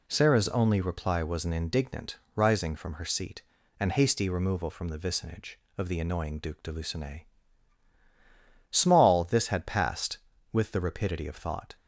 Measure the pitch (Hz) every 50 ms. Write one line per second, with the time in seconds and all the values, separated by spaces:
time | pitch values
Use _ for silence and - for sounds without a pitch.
0 | _ _ - - 147 156 139 113 101 - - 123 113 113 104 98 90 92 85 -
1 | - 98 87 85 80 78 87 82 82 87 82 82 82 82 - 131 131 - - -
2 | - - - _ _ _ _ 107 107 110 110 95 82 80 78 - - 80 76 80
3 | 82 - - - 95 - - - _ _ _ _ _ _ _ _ 101 92 90 139
4 | 139 127 - - 101 92 90 90 92 95 95 87 85 76 - - 87 82 78 78
5 | 87 92 87 - - 80 73 - - - - _ _ _ _ - 95 87 90 82
6 | 82 85 90 85 80 76 76 76 - 80 76 _ - 80 76 80 78 - - 80
7 | 76 71 73 80 - _ _ _ _ _ _ _ _ _ _ _ _ _ _ _
8 | _ _ _ _ _ _ - _ _ _ _ _ _ _ - - - 180 180 170
9 | 135 101 90 87 85 87 - 113 - - 104 90 - - - 107 85 57 - -
10 | - - - - _ _ _ _ _ _ - 113 107 - - 95 85 85 - -
11 | 110 98 82 78 76 73 73 - - 82 78 87 - _ - _ _